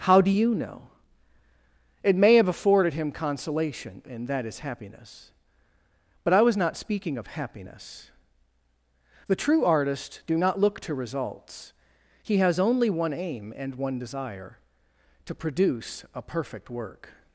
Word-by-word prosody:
"How 185 0 +8
do 195 +1 +5
you 225 +4 +3
know? - - -8 1.2
It 195 -2 +5
may 205 +5 +8
have 225 -5 +7
afforded 185 -2 +3
him 155 -2 -3
consolation, 150 - -4
and 120 -1 -9
that 135 -4 -3
is 110 - -9
happiness. 115 -5 -12 0.9
But 175 - +1
I 195 +3 +8
was 235 -2 +5
not 175 -5 0
speaking 190 - -4
of 110 - -10
happiness. - - -11 1.2
The 195 - +3
true 305 +10 +2
artist 145 -4 0
do 165 0 +1
not 185 +2 +1
look 205 0 +2
to 155 - -5
results. 130 0 -7 0.5
He 205 -2 +1
has 185 -2 +3
only 235 +3 +3
one 165 -4 -1
aim 135 - -7
and 135 -1 -7
one 135 0 -4
desire 125 -6 -9 0.7
to - - -8
produce 160 -6 -2
a - - -8
perfect - - -7
work. 120 -5 -11
160 Hz, 145 wpm, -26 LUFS, 130-195 Hz, 1.2 s, How